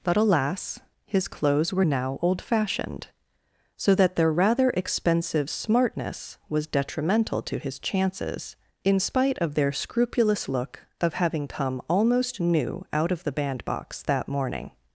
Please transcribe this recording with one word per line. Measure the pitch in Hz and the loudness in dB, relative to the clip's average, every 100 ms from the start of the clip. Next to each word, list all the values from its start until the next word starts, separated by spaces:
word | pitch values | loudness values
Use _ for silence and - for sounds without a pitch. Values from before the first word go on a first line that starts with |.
But | - 185 | 2 2
alas, | 220 160 135 190 - - _ _ | 4 2 0 -4 -8 -12 _ _
his | _ 190 - | _ -2 -2
clothes | - 147 143 170 | 0 2 2 2
were | 185 | 2
now | 160 135 131 135 | 2 2 -2 0
old | 175 185 | 0 0
fashioned, | - 220 208 - - 73 - _ _ _ _ _ _ - | 0 0 0 -4 -6 -8 -12 _ _ _ _ _ _ -2
so | - | 2
that | 190 185 | 4 4
their | 175 160 | 4 2
rather | 156 196 233 262 | 4 2 4 2
expensive | - - - - 170 - 156 139 | 0 -4 -2 2 2 2 -2 -2
smartness | - - 233 254 - 113 - - - _ | -6 0 2 2 -2 -6 -8 -14 -18 _
was | 151 151 | -4 0
detrimental | 139 139 - 156 220 220 110 | -2 -2 -2 0 2 2 -2
to | - 120 | -4 -6
his | 139 - | -6 -8
chances, | - 190 190 - 80 - - - _ _ | -4 0 0 -2 -6 -6 -10 -18 _ _
in | 196 196 | 0 2
spite | - 254 269 262 | 2 0 0 0
of | 165 | 0
their | 147 139 | 2 0
scrupulous | 139 - 233 233 - 214 208 - | 0 -4 0 0 2 2 2 -2
look | 131 127 - - _ | -4 -4 -10 -20 _
of | 170 | -2
having | - 170 151 143 | 0 -2 0 -6
come | - 135 131 - | -4 -4 -4 0
almost | 180 226 247 254 - | 2 4 2 -2 -2
new | 170 165 120 - - | 2 2 0 -4 -4
out | 147 170 | -2 0
of | 180 | 0
the | - | -2
bandbox | 135 143 131 - - - - | -2 -2 -4 -4 -6 -6 -6
that | - 139 - | -2 -2 -2
morning. | 139 131 64 62 _ _ | -2 -2 -4 -8 _ _